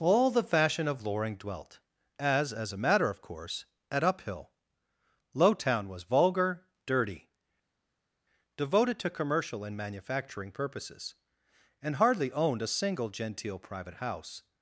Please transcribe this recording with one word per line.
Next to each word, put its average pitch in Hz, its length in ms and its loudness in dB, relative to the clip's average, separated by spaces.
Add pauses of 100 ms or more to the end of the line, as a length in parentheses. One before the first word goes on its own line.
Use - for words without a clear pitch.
All 233 280 6
the 226 100 4
fashion 156 460 2
of 131 160 -4
Loring 107 320 -2
dwelt, 98 440 -10 (380)
as 139 340 2
as 107 220 -6
a 98 100 -4
matter 160 280 4
of - 100 -10
course, 82 440 -10 (260)
at 139 120 0
Uphill. 156 460 -2 (840)
Lowtown 131 520 4
was 90 180 -12
vulgar, 180 580 2 (240)
dirty, 117 420 -2 (1300)
devoted 208 420 2
to 185 80 -4
commercial 131 560 -2
and 104 140 -8
manufacturing 104 760 -6
purposes, - 640 -8 (680)
and 143 140 -4
hardly 202 360 4
owned 135 300 0
a 113 60 -2
single 170 400 -2
genteel 104 500 -6
private 92 360 -10
house. 98 480 -10 (200)